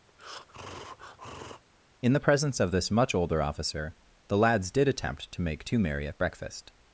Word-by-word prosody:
In 125 Hz, +1 st, +4 dB
the 145 Hz, -, +3 dB
presence 145 Hz, -2 st, +3 dB
of 95 Hz, -3 st, +1 dB
this 90 Hz, 0 st, 0 dB
much 125 Hz, +5 st, +3 dB
older 85 Hz, -3 st, +1 dB
officer 75 Hz, +1 st, -4 dB, 0.3 s
the 100 Hz, -, 0 dB
lads 110 Hz, -4 st, +3 dB
did 140 Hz, +5 st, +3 dB
attempt 130 Hz, -, -4 dB
to -, -, -10 dB
make 80 Hz, -4 st, -4 dB
too 120 Hz, -, -1 dB
merry 75 Hz, -7 st, -1 dB
at 75 Hz, -, -11 dB
breakfast. -, -, -6 dB
95 Hz, 155 wpm, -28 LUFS, 80-125 Hz, 0.3 s, In